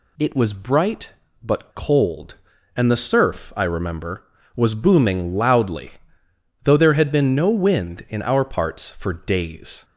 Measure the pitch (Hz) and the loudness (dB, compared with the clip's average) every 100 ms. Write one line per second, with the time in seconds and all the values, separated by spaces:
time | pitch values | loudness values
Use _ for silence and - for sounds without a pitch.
0 | _ - 151 131 113 98 113 139 196 226 | _ -6 -4 0 -2 -2 -2 0 0 -4
1 | - _ _ _ 113 104 - - - 143 | -14 _ _ _ -4 -4 -4 -10 0 2
2 | 95 78 82 - _ _ _ - 120 117 | 2 -2 -14 -20 _ _ _ -2 0 0
3 | - 233 131 - - - 92 85 85 82 | 0 2 0 -2 -12 -4 -2 -2 -4 -6
4 | 82 90 _ _ _ - 117 107 156 180 | -10 -12 _ _ _ -2 0 2 4 4
5 | 113 92 87 95 120 123 98 80 64 - | 4 0 -4 -2 2 2 2 -6 -12 -20
6 | _ _ _ _ _ _ - 147 160 147 | _ _ _ _ _ _ 2 4 4 4
7 | 147 147 139 131 180 226 185 170 85 85 | 0 2 2 2 0 2 0 0 -2 -10
8 | - 107 - 135 131 - 80 - - - | -10 -6 0 0 0 -2 -4 -6 -14 -6
9 | 98 85 - 92 82 80 - - _ | -6 -6 -2 -2 -2 -10 -12 -12 _